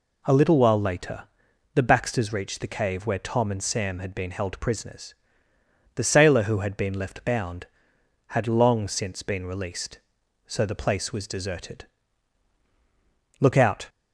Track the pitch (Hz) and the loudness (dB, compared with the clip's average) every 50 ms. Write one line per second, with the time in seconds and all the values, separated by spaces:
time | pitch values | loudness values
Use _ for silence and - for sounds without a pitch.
0 | _ _ _ _ _ - 139 135 151 160 165 139 123 113 107 104 101 98 90 98 | _ _ _ _ _ 2 4 4 6 6 6 6 6 6 6 4 0 -2 -4 -4
1 | - - 113 - - _ _ _ _ _ _ _ _ _ _ 147 127 117 127 120 | -8 -12 -12 -12 -14 _ _ _ _ _ _ _ _ _ _ 0 4 4 4 2
2 | - - - 135 113 101 113 98 98 - - - - - - - 113 95 92 92 | 2 -4 -2 -2 -2 -2 -4 -6 -6 -8 -8 -10 -10 -10 -4 -4 -2 -2 -2 -4
3 | 98 110 101 92 - - - 123 113 104 101 95 - - - 120 104 98 92 90 | -2 -2 -4 -4 -4 -4 -2 -2 -2 -2 -4 -4 -6 -4 -4 -2 -4 -4 -6 -6
4 | 95 92 92 - 92 87 92 - 104 95 - - - 127 113 - - - - - | -8 -8 -6 -8 -8 -8 -4 -4 -6 -6 -6 -4 -4 -4 -4 -4 -6 -14 -16 -16
5 | - - - _ _ _ _ _ _ _ _ _ _ _ _ _ _ _ _ - | -18 -20 -20 _ _ _ _ _ _ _ _ _ _ _ _ _ _ _ _ -4
6 | 117 - - 147 151 156 139 120 101 101 113 98 101 104 101 - 101 98 95 98 | -2 4 6 8 8 8 8 6 4 2 -2 -2 -2 -4 -4 -2 -4 -4 -2 -4
7 | 95 92 - - _ 123 120 113 95 87 87 90 - _ _ _ _ _ _ _ | -6 -8 -10 -8 _ -2 -2 -2 -4 -6 -10 -12 -14 _ _ _ _ _ _ _
8 | _ _ _ _ _ _ - 120 107 117 113 113 120 123 120 110 104 95 - - | _ _ _ _ _ _ -4 -4 -2 0 4 4 4 4 4 2 -2 -4 -6 -6
9 | 107 92 90 - - - 101 92 90 90 92 98 95 87 - - - - - - | -6 -6 -8 -10 -6 -6 -6 -6 -6 -8 -6 -6 -8 -8 -8 -10 -12 -12 -14 -20
10 | _ _ _ _ _ _ _ _ _ _ - - 110 95 104 - - 127 104 92 | _ _ _ _ _ _ _ _ _ _ -2 -2 -2 -2 -2 -4 -2 -2 -2 -2
11 | - - - 107 95 - - 95 92 101 87 85 - - - - - _ _ _ | -4 -6 -8 -8 -8 -8 -8 -8 -6 -6 -8 -8 -10 -14 -16 -16 -18 _ _ _
12 | _ _ _ _ _ _ _ _ _ _ _ _ _ _ _ _ _ _ _ _ | _ _ _ _ _ _ _ _ _ _ _ _ _ _ _ _ _ _ _ _
13 | _ _ _ _ _ _ _ _ 139 131 - 143 123 104 95 - - - _ _ | _ _ _ _ _ _ _ _ 2 4 6 6 4 4 2 -4 -12 -18 _ _
14 | _ _ | _ _